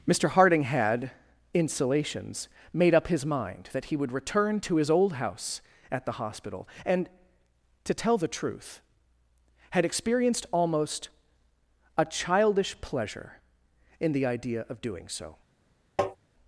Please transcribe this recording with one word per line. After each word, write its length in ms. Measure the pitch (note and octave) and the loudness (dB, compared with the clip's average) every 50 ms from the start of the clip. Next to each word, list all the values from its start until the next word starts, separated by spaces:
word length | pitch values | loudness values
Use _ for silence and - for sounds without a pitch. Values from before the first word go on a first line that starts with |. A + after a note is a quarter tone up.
| _ | _
Mister 220 | - F3 - - D#3 | 2 2 4 2 2
Harding 340 | - F#3 F#3 F#3+ E3+ D#3 C#3+ | 6 6 8 8 6 4 2
had, 480 | A#2 C#3+ C3+ A2 G#2+ A#2 A#2+ B2+ C3 - _ _ _ _ _ _ _ - | 0 0 2 2 2 0 0 -2 -10 -12 _ _ _ _ _ _ _ 0
insulations, 920 | F3 E3 C#3+ - - C#3+ B2 C#3 D3+ D3 - - G#2 G2 G#2 G2 - - - _ - - - - | 0 0 2 0 -2 0 2 2 0 0 -2 -8 -8 -10 -10 -10 -12 -12 -14 _ -20 -20 -8 0
made 220 | D#3 F3 F3 D#3+ | 4 4 6 6
up 120 | D#3+ - | 6 4
his 180 | - F3 D3 C3 | 4 -2 -2 0
mind 440 | D#3 D3 C3+ A2 F2+ G2 - F2+ - - | -2 -4 -4 -4 -6 -10 -14 -16 -8 -8
that 120 | C3+ - | -8 -4
he 100 | - D#3 | -4 -2
would 160 | C#3+ C#3+ B2 | -2 -2 -2
return 480 | B2 C3+ - - - G#3 G#3 G#3+ G#3+ G#3 | -4 -6 -6 0 0 0 2 2 -2 -4
to 160 | - - F3+ | -2 0 0
his 120 | D#3 D3+ C#3 | 2 2 4
old 240 | D#3 F3 G3 G3+ D#3+ | 4 4 4 2 0
house 480 | B2 B2+ G#2 G2+ - - - - - _ _ _ _ _ - | -4 -6 -6 -6 -8 -10 -8 -8 -10 _ _ _ _ _ -6
at 140 | C3+ B2+ - | -6 -4 -4
the 80 | - A2+ | -6 -6
hospital, 540 | - A#2+ G#2+ G#2 - - G#2 G2 F#2 - - - - - | -6 -8 -8 -8 -10 -12 -10 -10 -10 -12 -16 -18 -8 -2
and 240 | G3 F#3 F3+ F3 - - _ _ _ _ _ _ _ _ _ _ _ _ _ _ | 0 0 0 0 -4 -8 _ _ _ _ _ _ _ _ _ _ _ _ _ _
to 100 | - F3 | -4 -4
tell 240 | - - A3 A#3 | -2 2 0 2
the 100 | G#3+ E3 | 2 0
truth, 540 | - - - - C3 G2+ - - - - - _ _ _ _ _ _ _ _ _ _ _ _ _ _ _ _ _ _ | -4 -4 -4 -6 -6 -6 -8 -14 -18 -18 -20 _ _ _ _ _ _ _ _ _ _ _ _ _ _ _ _ _ _
had 140 | - F#3 E3+ | 0 0 0
experienced 640 | E3 - - - A3+ A#3 B3+ B3 B3 A#3 - - - | 0 -2 -2 0 0 2 2 2 2 0 0 -4 -2
almost 580 | - F3 F3 E3+ D#3+ D3+ D3+ D3 - - - - _ _ _ _ _ _ _ _ _ _ _ _ _ _ _ _ _ | 0 0 2 2 2 0 -2 -2 -4 -10 -12 -16 _ _ _ _ _ _ _ _ _ _ _ _ _ _ _ _ _
a 80 | - D#3+ | -2 -2
childish 720 | - - - - F3 F3+ G3 A3 A3 G3+ G3 F#3 - - - | 0 -2 -8 0 2 4 4 4 4 4 2 0 -2 -6 -12
pleasure 520 | - - - B2+ G#2+ G2 - - - - - - _ _ _ _ _ _ _ _ _ _ _ _ | -10 -6 -4 -4 -4 -4 -8 -14 -16 -18 -20 -20 _ _ _ _ _ _ _ _ _ _ _ _
in 120 | E3 D#3+ C#3+ | -2 0 0
the 120 | C#3 C3+ | 0 0
idea 400 | B2 B2 A#2 B2 B2+ A#2 A2+ A2+ | 0 -2 -4 -4 -4 -4 -4 -6
of 140 | - C3+ G#2+ | -8 -12 -8
doing 260 | - A#2+ F#2+ E2+ F2 | -8 -8 -8 -8 -10
so. 280 | F#2+ - - E2+ D#2 D#2 _ _ _ _ _ _ _ _ _ _ _ _ - - - - _ _ _ _ _ _ | -12 -12 -10 -10 -14 -16 _ _ _ _ _ _ _ _ _ _ _ _ -2 -2 -2 -4 _ _ _ _ _ _